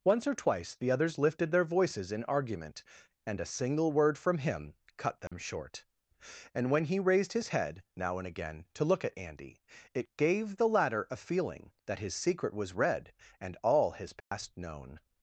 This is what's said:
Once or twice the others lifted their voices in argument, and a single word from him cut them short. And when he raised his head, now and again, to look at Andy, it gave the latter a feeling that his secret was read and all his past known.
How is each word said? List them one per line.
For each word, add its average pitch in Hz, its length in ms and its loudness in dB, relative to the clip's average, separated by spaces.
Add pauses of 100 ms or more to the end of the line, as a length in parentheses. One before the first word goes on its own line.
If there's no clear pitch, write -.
Once 220 220 4
or 285 80 2
twice 92 400 0
the 123 160 -2
others 147 300 2
lifted 156 320 2
their 180 120 4
voices 160 480 0
in 107 120 -2
argument, 110 580 -2 (420)
and 104 160 -4
a 85 60 -2
single 151 460 0
word 151 260 4
from 175 220 2
him 85 340 -4 (240)
cut - 240 -4
them 90 160 -10
short. - 480 -10 (720)
And 127 160 2
when 156 140 4
he 175 140 0
raised 190 340 4
his 233 160 -2
head, 90 340 -2 (120)
now 90 220 -2
and 92 100 -6
again, 82 460 -8
to 151 120 0
look 175 200 2
at - 100 -4
Andy, 73 460 -14 (320)
it - 240 -4
gave 196 400 2
the 226 100 2
latter 143 440 2
a 127 60 -6
feeling 165 540 -4 (140)
that 95 140 -4
his 98 160 -4
secret 170 400 0
was 101 180 -4
read 113 400 0 (280)
and 92 200 -8
all 120 300 4
his - 220 -10
past - 440 -8
known. 78 440 -10 (220)